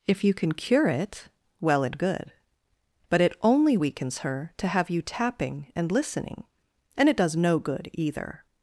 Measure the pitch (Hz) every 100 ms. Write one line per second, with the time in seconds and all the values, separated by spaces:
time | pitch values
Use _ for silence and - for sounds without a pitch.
0 | - 190 202 196 160 156 - 262 277 127
1 | 202 - - _ _ _ 160 143 131 143
2 | 175 - - _ _ _ _ _ _ _
3 | _ 175 175 - 220 277 302 220 147 -
4 | 131 - 143 135 160 - 185 185 175 170
5 | - - 240 - 135 139 147 - 170 214
6 | 302 - - - - _ _ _ _ -
7 | 294 247 170 160 175 165 - 135 - -
8 | 156 - - - _ _